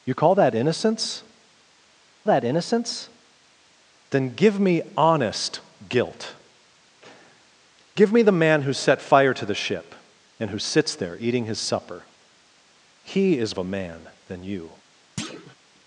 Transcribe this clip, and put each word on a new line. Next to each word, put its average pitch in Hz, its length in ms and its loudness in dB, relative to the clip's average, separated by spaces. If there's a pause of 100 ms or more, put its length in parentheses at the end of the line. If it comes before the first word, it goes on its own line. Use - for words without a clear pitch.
You 127 80 -4
call 170 220 4
that 147 200 4
innocence 160 680 -2 (1040)
that 156 180 2
innocence? 170 640 -4 (1000)
Then 131 200 -2
give 196 300 2
me 180 220 2 (140)
honest 147 640 0 (280)
guilt! 101 460 -2 (1600)
Give 202 180 4
me 233 100 6
the 202 100 6
man 156 300 4
who 135 100 -2
set 135 300 2
fire 135 320 4
to 113 120 -8
the 98 80 -4
ship, - 400 -8 (440)
and 107 120 -6
who 107 80 -8
sits - 360 -2
there 85 260 -8
eating 120 240 -2
his 110 140 -8
supper; - 480 -6 (960)
he 190 360 0
is 110 160 -4
of - 80 -8
a 95 60 -4
man 90 460 -8 (180)
than 90 160 -12
you. 90 300 -10 (1160)